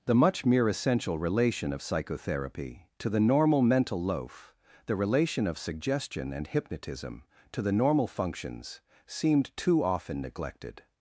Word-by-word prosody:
The 120 - +3
much 160 +6 +5
mere 125 -2 +5
essential 110 - 0
relation 100 -1 +1
of 70 - -6
psychotherapy 70 -2 -5
to - - -3
the 110 - 0
normal 140 +6 +5
mental 120 -6 +3
loaf, 85 -9 -6 0.3
the - - 0
relation 120 +5 +1
of 80 -5 -3
suggestion 80 - -4
and 75 +2 -7
hypnotism - - -6 0.3
to - - -4
the 100 - -1
normal 135 +9 +3
functions 75 -11 -7 0.2
seemed 150 -4 +1
too 170 -4 +3
often 90 -6 -2
neglected. 65 -2 -9
105 Hz, 140 wpm, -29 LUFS, 80-130 Hz, 0.3 s, much